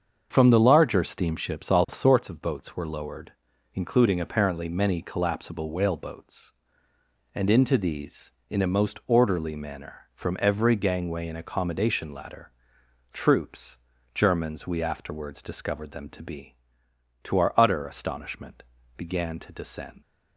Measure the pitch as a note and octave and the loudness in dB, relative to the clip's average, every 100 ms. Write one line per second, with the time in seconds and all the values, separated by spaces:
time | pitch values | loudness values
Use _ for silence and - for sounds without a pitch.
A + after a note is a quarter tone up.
0 | _ _ _ - B2+ A#2 A2+ D3 C#3+ F#2+ | _ _ _ 4 6 8 8 6 6 2
1 | D#2+ - E2+ D#2+ - D#2 - F2+ F2 - | 0 -2 -2 -2 -6 -6 2 2 2 2
2 | C3+ B2+ - E2 E2+ D2 - - E2 D#2 | 4 4 2 -6 -6 -6 -8 -8 -6 -6
3 | D2+ D2 E2+ _ _ _ _ - F2 B2+ | -8 -10 -16 _ _ _ _ -8 0 4
4 | A2+ F2 E2+ - G2 E2+ E2+ F2+ G2+ F2 | 4 4 0 2 2 0 -4 0 0 0
5 | - F#2 F2 E2 - E2+ D#2 E2+ G2 D#2+ | -4 -2 -2 -2 -8 -6 -4 0 0 0
6 | D2+ - _ - - _ _ _ _ _ | -8 -12 _ -20 -20 _ _ _ _ _
7 | _ _ _ G#2 G2+ A2+ B2+ C3 F#2 D2+ | _ _ _ -2 4 4 4 2 0 -4
8 | D2 - - _ _ G2+ F#2 G2 G#2 - | -10 -14 -20 _ _ 0 2 2 0 -4
9 | - A#2+ A#2+ F2+ D#2+ D2+ D2 C#2 D2 - | 2 4 4 2 -2 -6 -10 -12 -14 -18
10 | _ _ F2+ F#2 G#2 G#2 A#2 A2+ F#2+ F2+ | _ _ -4 0 0 2 2 2 0 0
11 | F2 E2 E2 D#2+ - - F2+ E2 A2+ - | -4 -4 -6 -8 -6 -4 -2 0 -2 -2
12 | D#2 C#2+ - - - _ _ _ _ _ | -8 -12 -14 -16 -20 _ _ _ _ _
13 | _ - - A#2+ D2+ - - - _ _ | _ 0 4 4 0 -14 -16 -16 _ _
14 | _ - G2+ F2 D#2+ D#2 - E2+ D#2+ D#2+ | _ 2 2 2 -2 -6 -4 -2 -2 -6
15 | - D#2 D2 D2 - - - D2+ D2+ D#2 | -8 -8 -10 -10 -8 -6 -6 -6 -8 -12
16 | C#2+ - E2 D2 C2+ _ _ _ _ _ | -12 -14 -12 -12 -14 _ _ _ _ _
17 | _ _ - F#2+ F2 - A2+ D#2+ C#2+ - | _ _ -2 0 2 4 4 2 -6 -6
18 | - C#2+ C#2+ - B1+ - - _ _ - | -6 -8 -12 -14 -16 -18 -20 _ _ -14
19 | E2+ F2+ E2+ E2 - - D2+ - C#2 - | -6 -4 -4 -6 -12 -12 -10 -10 -12 -16
20 | _ _ _ | _ _ _